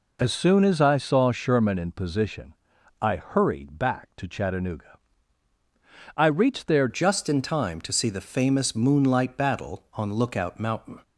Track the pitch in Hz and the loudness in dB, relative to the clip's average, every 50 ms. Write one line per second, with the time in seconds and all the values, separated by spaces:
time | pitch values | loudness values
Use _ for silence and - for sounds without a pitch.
0 | _ _ _ - - 123 - - - 175 196 202 196 202 185 151 147 139 147 131 | _ _ _ -2 -2 -2 -2 0 2 4 6 6 4 4 4 4 4 4 4 2
1 | - - 143 131 127 127 117 - - - 123 120 113 104 98 90 85 85 - - | 0 2 2 4 4 4 0 0 0 0 2 2 2 2 0 -2 -4 -6 -6 -6
2 | 92 87 82 107 110 95 - - - - - _ _ _ _ _ _ _ _ _ | -6 -4 0 -2 -2 -2 -4 -14 -16 -18 -20 _ _ _ _ _ _ _ _ _
3 | 110 110 101 80 - - - 202 208 147 87 69 71 71 76 82 127 127 - - | -2 -2 -2 -4 -8 -2 0 2 2 2 0 -4 -10 -16 -8 -4 -4 -4 -4 -6
4 | - _ _ - - 90 - - 101 95 92 92 92 90 85 78 - - - _ | -12 _ _ -14 -14 -12 -6 -4 -4 -2 -2 -2 -4 -4 -6 -8 -12 -20 -20 _
5 | _ _ _ _ _ _ _ _ _ _ _ _ _ _ _ _ _ _ - - | _ _ _ _ _ _ _ _ _ _ _ _ _ _ _ _ _ _ -20 -20
6 | - - - - 156 160 143 156 226 277 254 - - - 160 143 135 123 - - | -20 -14 -2 0 2 2 4 2 2 0 0 -4 -2 0 2 2 2 0 -2 0
7 | 165 190 196 - - - 147 135 127 - 165 151 120 90 82 82 - - - - | 0 0 0 0 -2 0 -2 -2 0 -2 -2 -2 -2 -2 -4 -8 -8 -4 -4 -2
8 | - 113 95 98 - - - 135 127 135 135 135 127 - - 110 117 135 143 143 | -2 -2 -4 -4 -10 -6 -2 0 2 2 2 0 0 -2 -2 0 2 2 4 4
9 | 139 131 127 127 127 131 - - 139 139 123 - - 69 90 - _ _ - - | 4 4 4 2 0 -2 -2 -2 -2 -2 -2 -4 -6 -12 -12 -12 _ _ -6 -6
10 | 107 101 101 113 120 120 - 107 90 85 - - 107 113 113 - _ - - - | -4 -2 0 -2 -2 0 0 -4 -4 -4 -4 -6 -4 -4 -4 -6 _ -16 -20 -20
11 | _ _ _ | _ _ _